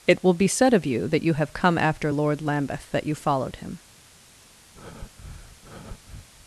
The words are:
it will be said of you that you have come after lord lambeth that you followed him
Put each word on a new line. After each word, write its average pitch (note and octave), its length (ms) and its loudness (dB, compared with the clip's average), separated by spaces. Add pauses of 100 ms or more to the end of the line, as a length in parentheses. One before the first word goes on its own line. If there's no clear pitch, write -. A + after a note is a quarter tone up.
it F3+ 160 4
will F#3 100 6
be F3+ 140 2
said B3+ 260 4
of F#3 100 4
you A#2+ 260 0
that D#3 120 2
you E3 120 2
have D3 200 -2
come F3 240 2
after D#3 340 0
lord D3 320 0
lambeth D3 520 -4
that - 120 -2
you D3+ 100 -2
followed C#3 420 -2
him - 240 -12 (2750)